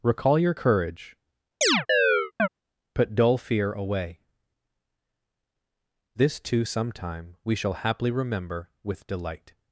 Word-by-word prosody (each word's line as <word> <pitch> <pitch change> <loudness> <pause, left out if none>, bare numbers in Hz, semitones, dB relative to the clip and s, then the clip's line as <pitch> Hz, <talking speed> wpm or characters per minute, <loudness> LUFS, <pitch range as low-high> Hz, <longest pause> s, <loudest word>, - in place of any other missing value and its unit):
Recall 135 +5 +4
your 175 0 +3
courage, 95 - 0 1.8
put 120 -5 +1
dull 120 +3 +5
fear 105 -4 -1
away. 95 -4 -5 2.0
This 140 +5 +2
too 115 -1 0
sometime 90 -7 -6
we 110 0 0
shall 100 -2 -2
haply 115 +5 -1
remember 95 -9 -4
with 100 -2 -7
delight. 85 -4 -8
105 Hz, 100 wpm, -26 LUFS, 90-120 Hz, 2.0 s, dull